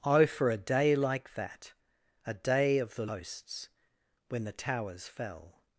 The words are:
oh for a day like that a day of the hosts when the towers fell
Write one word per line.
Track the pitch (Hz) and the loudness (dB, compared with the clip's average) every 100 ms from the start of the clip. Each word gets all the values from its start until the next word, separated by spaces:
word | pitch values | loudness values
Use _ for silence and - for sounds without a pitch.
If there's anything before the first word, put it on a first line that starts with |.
oh | 143 151 | 4 6
for | 156 - 127 | 6 4 0
a | 110 | 0
day | - 131 151 | 0 4 4
like | 143 135 131 - | 4 2 -2 -6
that | - 95 - - _ _ _ _ _ | -10 -10 -12 -20 _ _ _ _ _
a | - | -10
day | 104 - 131 139 139 | -6 0 2 4 2
of | 117 | 0
the | - 110 | -4 -4
hosts | 104 87 - - - - _ _ _ _ _ _ | -6 -8 -14 -14 -14 -14 _ _ _ _ _ _
when | 123 | -6
the | 104 | -6
towers | - - 123 104 90 - | -8 -6 -4 -6 -10 -14
fell | - 110 82 82 _ _ | -10 -8 -10 -18 _ _